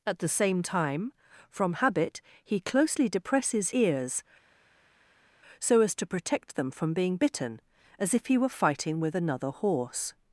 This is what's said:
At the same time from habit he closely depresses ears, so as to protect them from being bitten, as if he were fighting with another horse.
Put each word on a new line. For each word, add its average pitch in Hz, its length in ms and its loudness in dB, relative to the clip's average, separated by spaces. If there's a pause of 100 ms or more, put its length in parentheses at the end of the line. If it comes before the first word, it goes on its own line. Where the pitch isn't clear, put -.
At 190 140 -2
the 175 100 -4
same 190 360 2
time 170 500 -2 (360)
from 180 240 -2
habit 180 480 0 (220)
he 202 160 -2
closely 277 480 2
depresses 214 640 0
ears, 147 520 0 (1300)
so 233 220 4
as 214 160 4
to 190 100 -4
protect - 500 -4
them 131 140 -2
from 160 220 -4
being 185 240 0
bitten, 135 440 -2 (380)
as 196 160 0
if 233 120 0
he 262 120 4
were 254 240 0
fighting 160 380 0
with 160 160 -2
another 147 340 -2
horse. 135 640 -4 (200)